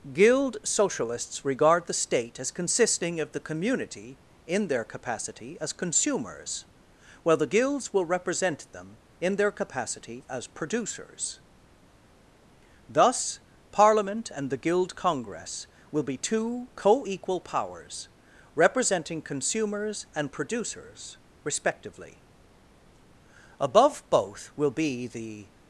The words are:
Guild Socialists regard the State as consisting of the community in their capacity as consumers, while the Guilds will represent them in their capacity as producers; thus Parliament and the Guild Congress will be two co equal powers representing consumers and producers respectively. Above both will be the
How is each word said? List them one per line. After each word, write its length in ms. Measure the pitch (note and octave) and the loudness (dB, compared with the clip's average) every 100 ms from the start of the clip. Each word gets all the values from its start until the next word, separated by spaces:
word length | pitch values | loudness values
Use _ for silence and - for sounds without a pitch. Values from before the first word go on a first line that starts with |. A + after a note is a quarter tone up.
| D3 | -8
Guild 440 | C3+ G#3+ C4 C4+ - | 6 6 6 2 -4
Socialists 800 | - - G3 - A#2 A#2 - - | -4 2 2 0 -4 -4 -8 -6
regard 400 | C#3 C3 D3+ E3+ | -4 4 6 6
the 80 | E3+ | 2
State 460 | F3+ - D3+ A#2 - | -4 0 0 -2 -8
as 100 | C3 | -8
consisting 680 | - F3 - A3 - E3+ E3+ | -4 -2 2 4 2 -2 -2
of 140 | D3 | -4
the 60 | D3 | -6
community 800 | - D#3 G#3 A#3 G#2+ A2 A2 C3+ - - - | -6 -4 -2 -2 -4 -10 -16 -18 -20 -20 -4
in 200 | F#3+ G3 | -2 0
their 160 | B2+ | -2
capacity 760 | A2 - B2+ - - - A2+ F3+ | -2 -10 -6 -6 -6 -10 -14 -8
as 120 | D#3 | -8
consumers, 920 | - F3+ - D4 C4+ G2 C#2+ D#2+ - - - - - - - | -6 -2 0 0 -2 -6 -12 -12 -12 -12 -20 -20 -20 -20 -4
while 160 | E3 D#3 | 2 4
the 80 | |
Guilds 480 | D3 G3 C4 C#4+ - | 4 4 2 0 0
will 120 | G3 | 0
represent 600 | E3 F3+ F3+ E3 F#3 C#3+ - | 0 -2 -2 0 -2 -2 -10
them 260 | F2+ F#2 G#2 _ - | -18 -18 -20 _ -4
in 160 | F3 | -2
their 160 | G3 G3+ | 2 0
capacity 760 | - G3+ C3+ G#2+ A2 - A#2+ - | 0 -6 -4 -6 -8 -10 -14 -10
as 200 | B2+ - | -10 -10
producers; 920 | - D#3 A3+ G3+ - - - - - - - - - - _ _ _ _ _ _ - - - - | -10 -4 -2 -4 -10 -14 -10 -10 -10 -20 -20 -20 -20 -20 _ _ _ _ _ _ -20 -20 -20 -2
thus 520 | A#2+ G#3 B3+ - - - - - | 6 6 4 -6 -10 -18 -20 -6
Parliament 580 | - G#3+ G#3+ G3 A3 A3 | 6 8 8 0 -6 -8
and 220 | - C#3 | -6 -4
the 80 | C3 | -2
Guild 360 | D#3+ F3+ F#3 | 0 2 0
Congress 720 | - F3+ D3 G#2+ E2 F2+ - - - - | 0 0 0 -6 -12 -12 -14 -14 -20 -4
will 120 | D3+ | -2
be 160 | C#3 C3 | -2 -6
two 500 | - A3 A3+ A#3+ B3 | -2 -2 -2 -6 -10
co 320 | - G3+ B3+ | 0 4 4
equal 340 | G3 F#3 - F#3 | 2 -6 -4 -4
powers 680 | - C#3+ F#2+ F2 D2+ - - _ - - - | -2 -4 -4 -10 -14 -16 -16 _ -20 -20 -8
representing 680 | - E3+ B3+ A#3+ F3+ D3+ D#3+ | 4 4 4 0 -2 -2 -8
consumers 880 | - C#3 - A3 G#3 G3+ G#3+ G#3 - | -6 -6 -2 -2 -2 -4 -6 -8 -8
and 200 | D#3 D3 | -6 -6
producers 840 | - D3 A#3+ G3 - - - - - - - | -6 -4 -4 -4 -10 -16 -18 -18 -18 -20 -12
respectively. 800 | D3+ - F3+ - G#2+ F#2 E2 - - - - _ - - - - - - - - - - | -6 -2 -2 -4 -14 -16 -20 -20 -20 -20 -20 _ -20 -20 -20 -20 -20 -20 -20 -20 -20 -4
Above 420 | C#3 F#3+ C#4+ - - | 4 6 6 2 2
both 420 | D3 G2 G#2 - - | 2 2 -10 -16 -2
will 140 | D3 | 0
be 360 | C3 D#3 B2 B2 | 2 -2 -2 -8
the 440 | A#2 A2+ G#2+ G2 - | -10 -12 -12 -18 -20